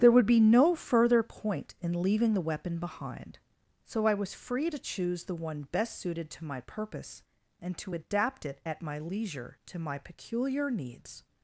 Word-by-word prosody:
There 240 Hz, 0 st, +11 dB
would 245 Hz, -1 st, +8 dB
be 235 Hz, +2 st, +7 dB
no 245 Hz, +10 st, +8 dB
further 240 Hz, -5 st, +5 dB
point 215 Hz, -2 st, -5 dB
in 175 Hz, -1 st, -2 dB
leaving 215 Hz, +4 st, +3 dB
the 185 Hz, -6 st, 0 dB
weapon 170 Hz, +2 st, -3 dB
behind, 175 Hz, +1 st, -9 dB, 0.5 s
so 220 Hz, -2 st, 0 dB
I 215 Hz, -, +5 dB
was 200 Hz, -2 st, -4 dB
free 280 Hz, +7 st, -2 dB
to 295 Hz, -, -5 dB
choose 180 Hz, -6 st, -3 dB
the 180 Hz, -, -4 dB
one 155 Hz, -3 st, -6 dB
best 225 Hz, +1 st, -1 dB
suited 165 Hz, -3 st, -5 dB
to 160 Hz, -, -10 dB
my 140 Hz, -4 st, -6 dB
purpose, 215 Hz, -, -9 dB, 0.4 s
and 180 Hz, 0 st, -6 dB
to 185 Hz, -4 st, -6 dB
adapt 205 Hz, +8 st, -1 dB
it 140 Hz, -2 st, -7 dB
at 160 Hz, 0 st, -6 dB
my 150 Hz, -2 st, -5 dB
leisure 165 Hz, -, -6 dB
to 175 Hz, -, -9 dB
my 145 Hz, -4 st, -4 dB
peculiar 265 Hz, -, -3 dB
needs. 135 Hz, -, -7 dB
190 Hz, 185 wpm, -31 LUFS, 165-230 Hz, 0.5 s, There